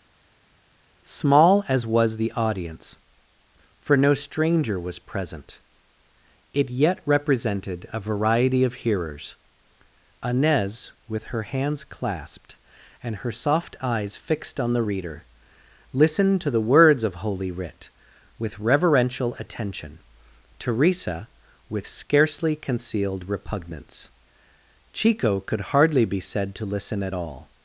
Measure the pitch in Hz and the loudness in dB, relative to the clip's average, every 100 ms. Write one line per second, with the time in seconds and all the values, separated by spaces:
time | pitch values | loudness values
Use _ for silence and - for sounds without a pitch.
0 | _ _ _ _ _ _ _ _ _ _ | _ _ _ _ _ _ _ _ _ _
1 | - - 143 143 170 202 202 131 113 113 | -10 -2 4 6 6 4 2 -2 2 2
2 | 113 110 110 - 110 98 85 80 - - | 2 0 -2 0 -2 -2 -6 -10 -16 -18
3 | _ _ _ _ _ _ _ _ - 135 | _ _ _ _ _ _ _ _ 2 4
4 | 143 143 - - 160 165 120 95 87 87 | 4 2 -2 -2 2 2 2 -2 -4 -8
5 | - 101 90 78 - - _ _ _ _ | -8 -6 -6 -10 -14 -20 _ _ _ _
6 | _ _ _ _ _ 143 127 123 151 190 | _ _ _ _ _ -2 -2 2 0 0
7 | - 143 143 127 110 98 98 87 - 113 | 0 0 2 0 0 -2 -4 -8 -8 -8
8 | 101 104 110 117 127 127 127 - 117 98 | -4 0 2 2 2 2 0 0 -2 0
9 | 80 73 - - _ _ _ _ _ _ | -2 -8 -14 -16 _ _ _ _ _ _
10 | _ _ 120 123 151 143 98 104 - _ | _ _ -2 0 2 2 0 -6 -12 _
11 | - 107 - 117 104 131 143 147 - - | -8 -8 -4 -6 -4 -4 -2 -4 -10 -6
12 | 120 85 - - - - _ - - _ | -4 -4 -8 -16 -18 -20 _ -20 -20 _
13 | 120 104 120 107 151 160 - - 127 113 | -8 -4 -6 -2 0 0 -2 -6 -2 -2
14 | 101 - - 156 - - 120 120 110 98 | -4 -8 -4 -4 -2 -4 0 0 0 -4
15 | 87 78 - _ _ _ _ _ _ 127 | -6 -12 -16 _ _ _ _ _ _ 2
16 | 160 - 196 196 156 117 110 143 165 139 | 2 4 2 2 0 0 4 8 8 6
17 | 110 87 107 95 92 87 87 - - _ | 0 -2 -4 -4 -4 -6 -8 -10 -20 _
18 | _ _ _ - 110 - 107 143 170 139 | _ _ _ -8 -8 -2 2 4 6 4
19 | 123 - 123 - 117 - 104 - 73 78 | 2 0 -4 -4 -10 -6 -6 -6 -14 -16
20 | _ - _ _ _ _ - 113 160 180 | _ -20 _ _ _ _ -2 2 2 2
21 | - 85 107 _ _ _ _ 107 - - | -4 -6 -10 _ _ _ _ -6 -4 -6
22 | - 147 151 - 165 151 - 120 - 107 | 2 4 4 2 -2 -2 -4 -4 -2 -2
23 | 98 95 92 98 - 101 82 78 - - | -2 -4 -4 -6 -4 -6 -6 -12 -12 -14
24 | - _ _ _ _ _ _ _ _ - | -14 _ _ _ _ _ _ _ _ 0
25 | 233 226 113 98 - 104 98 139 160 147 | 0 2 0 0 -2 -6 0 4 4 4
26 | 104 98 - 107 98 98 104 101 - 104 | 2 0 -4 -4 -4 -6 -4 -4 -2 -4
27 | 95 90 82 67 78 _ | -2 -4 -6 -10 -18 _